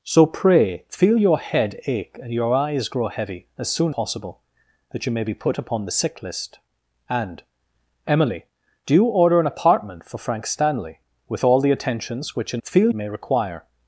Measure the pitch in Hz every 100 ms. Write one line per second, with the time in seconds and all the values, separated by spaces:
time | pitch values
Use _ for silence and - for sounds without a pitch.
0 | - 160 160 - 190 175 101 87 _ -
1 | 196 226 196 156 - 147 107 - - 117
2 | - - 123 117 117 127 147 147 110 127
3 | 110 - 101 90 _ - 127 - 170 127
4 | 107 110 101 - _ _ _ _ _ -
5 | - 113 107 101 151 131 123 110 98 -
6 | - - 92 - - - _ _ _ _
7 | _ 123 104 82 _ _ _ _ _ _
8 | - 151 143 87 _ _ _ _ - 156
9 | 233 196 170 175 160 - 165 214 208 123
10 | - 127 - 110 - - 151 135 80 -
11 | _ _ _ 117 127 127 139 131 - 117
12 | - 120 147 - 107 120 - 180 226 110
13 | 104 104 - 127 101 82 _ _